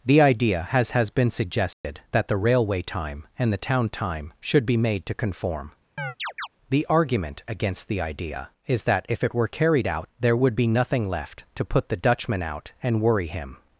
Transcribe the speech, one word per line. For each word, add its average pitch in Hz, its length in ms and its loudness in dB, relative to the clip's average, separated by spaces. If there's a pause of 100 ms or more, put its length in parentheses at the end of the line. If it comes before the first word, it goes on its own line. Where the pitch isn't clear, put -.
The 143 180 6
idea 113 480 4
has 127 220 2
has 117 200 2
been 123 180 2
suggested 92 720 -4 (100)
that 113 160 2
the 104 100 0
railway 104 440 2
time 76 460 -8 (100)
and 117 160 2
the - 140 -4
town 123 220 0
time 78 500 -6
should 143 260 2
be 117 120 2
made 110 280 0
to - 80 -6
conform. 85 600 -6 (960)
The 143 180 0
argument 120 600 0
against 101 420 -4
the 98 120 -2
idea 78 500 -6 (160)
is 127 160 0
that 98 260 0
if 117 140 -2
it 123 100 -2
were 120 140 0
carried 151 400 0
out 80 200 -4 (120)
there 117 180 4
would 127 180 2
be 117 140 2
nothing 117 400 0
left 82 460 -8
to - 100 -4
put - 240 0
the - 80 -2
Dutchman 110 460 0
out 76 320 -8 (100)
and 113 160 2
worry 107 280 2
him. 73 300 -10 (220)